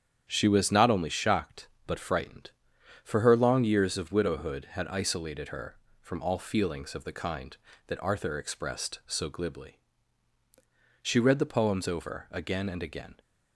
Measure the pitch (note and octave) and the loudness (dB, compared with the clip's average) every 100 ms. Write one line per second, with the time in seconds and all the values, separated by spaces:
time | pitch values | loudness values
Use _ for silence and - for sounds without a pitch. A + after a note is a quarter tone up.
0 | _ _ _ - G#2+ G2+ F#2 G2+ A#2+ G2+ | _ _ _ 2 6 6 6 6 6 4
1 | D#2 - A2 F#2 - - - _ - E2+ | 0 -2 2 2 0 -18 -20 _ -8 -8
2 | - F2 D2+ - - _ _ _ - - | -2 -2 -2 -14 -20 _ _ _ -20 -20
3 | - A2 A#2+ A#2 B2 C3 A2+ G#2 F#2+ F#2+ | -2 4 6 8 6 4 4 4 2 0
4 | E2+ G#2 F#2+ D#2+ D#2+ C#2 - G2 F2 F#2+ | 0 2 2 -2 -4 -6 -8 -8 -4 -4
5 | F#2+ F#2 D#2+ C#2+ C#2+ C#2 - - _ _ | -2 -4 -6 -8 -10 -10 -10 -14 _ _
6 | - F2 F2+ F#2 - A2 F#2 C#2+ C#2 - | -10 -4 -2 -2 0 0 0 -4 -10 -10
7 | - - F2 D#2 D#2+ - _ - _ - | -10 -8 -6 -6 -10 -18 _ -20 _ -6
8 | F#2 G#2 F2 D2 - - D2 B1 - - | -2 -2 -2 -6 -8 -8 -8 -6 -8 -10
9 | - - D#2+ C#2 E2+ C#2 C2+ _ _ _ | -8 -6 -6 -6 -8 -8 -18 _ _ _
10 | _ _ _ _ _ _ _ _ _ _ | _ _ _ _ _ _ _ _ _ _
11 | - B2+ A#2+ C3+ D3 - G#2+ F#2+ F#2 E2+ | 0 4 4 2 2 2 2 0 -2 -6
12 | - - - F2 F2 F#2+ G2 F2+ E2+ D2 | -6 -12 -10 -10 -4 -4 -4 -6 -8 -10
13 | - - _ _ _ | -14 -20 _ _ _